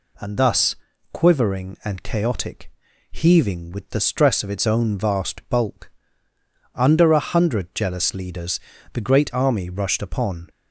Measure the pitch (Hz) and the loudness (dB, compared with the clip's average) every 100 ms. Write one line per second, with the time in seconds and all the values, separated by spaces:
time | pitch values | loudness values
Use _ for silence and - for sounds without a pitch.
0 | _ _ 101 104 131 - - - _ _ | _ _ -8 0 0 2 -4 -6 _ _
1 | _ - 170 151 107 95 92 - 104 92 | _ 2 4 4 0 -2 -8 -8 -6 -4
2 | - 110 110 - - - - _ _ _ | -4 -2 -2 -2 -6 -8 -16 _ _ _
3 | _ - 165 175 107 87 85 95 - 104 | _ 0 4 6 4 -4 -6 -10 -6 -4
4 | - - 143 - 98 101 113 113 117 101 | -4 2 2 2 -6 -2 0 2 0 0
5 | 107 98 92 - _ 123 110 _ - _ | 0 -2 -4 -10 _ -2 -2 _ -20 _
6 | _ _ _ _ _ _ _ - 131 156 | _ _ _ _ _ _ _ 0 4 6
7 | 165 156 - 170 175 113 87 - 98 90 | 6 4 2 2 2 0 -4 -4 -4 -2
8 | - 98 92 87 87 - - - - 117 | -4 -4 -8 -8 -8 -8 -10 -20 -10 -8
9 | 101 135 143 127 135 110 90 90 98 - | 2 2 2 0 0 0 -4 -4 -4 -4
10 | 98 - 113 85 82 _ _ | -4 -2 -2 -4 -12 _ _